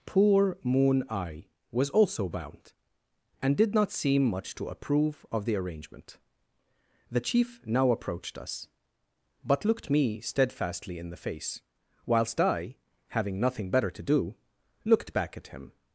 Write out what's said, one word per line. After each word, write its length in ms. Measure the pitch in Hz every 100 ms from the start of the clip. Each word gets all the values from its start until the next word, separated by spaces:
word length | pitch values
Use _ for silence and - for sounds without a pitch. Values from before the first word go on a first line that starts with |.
Poor 520 | - 190 208 196 196 -
'Moon 400 | 123 131 135 135 135
eye' 380 | 104 87 78 - _ _
was 180 | 117 143
also 380 | 208 214 - 95
bound, 460 | 87 73 - - _ _ _ _ _ _ _
and 140 | 135
did 180 | 147 220
not 180 | 214 208
seem 340 | - 143 139
much 300 | 131 95 -
to 120 | - 101
approve 580 | 92 - 147 151 147 -
of 140 | 110
the 100 | 104
arrangement. 640 | 101 90 80 76 - - - _ _ _ _ _ _ _ _ _
"The 120 | 120
chief 440 | - 240 240 -
now 260 | - 120 131
approached 460 | 117 - 87 - -
us, 300 | - - - _ _ _ _ _ _ _
but 200 | 120 139
looked 260 | 208 220 -
me 300 | 147 127 107
steadfastly 800 | - - 127 - 90 87 - 87
in 120 | 85
the 60 | 85
face, 460 | 113 80 - - _ _ _ _ -
whilst 340 | 117 117 -
I, 360 | 185 92 92 - _ _ _
having 300 | 117 104 95
nothing 320 | 123 - 95
better 200 | 131 104
to 120 | -
do, 320 | 87 147 90 - _ _ _ _
looked 300 | 214 226 -
back 220 | - 85 -
at 120 | -
him. 240 | 69 67 _ _